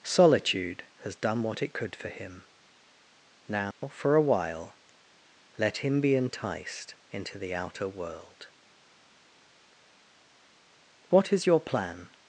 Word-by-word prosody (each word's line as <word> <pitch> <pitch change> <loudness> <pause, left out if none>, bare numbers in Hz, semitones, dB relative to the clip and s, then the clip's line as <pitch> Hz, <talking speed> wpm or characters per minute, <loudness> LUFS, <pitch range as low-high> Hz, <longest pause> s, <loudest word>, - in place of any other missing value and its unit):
Solitude 95 - +5 0.2
has - - -8
done 115 +1 -1
what 110 -1 -4
it - - -3
could - - -6
for - - -9
him; - - -13 1.0
now, 100 +4 -4
for 145 +1 +2
a 155 - +8
while, 85 - 0 0.8
let 105 -1 +1
him 140 0 +1
be 140 -1 +4
enticed 125 -1 -4 0.2
into - - -9
the 95 -2 -7
outer 90 +2 -5
world." 85 -4 -12 2.6
"What 190 +2 +6
is 195 -2 +2
your 165 -3 +7
plan 90 - -5
110 Hz, 115 wpm, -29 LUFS, 90-140 Hz, 2.6 s, a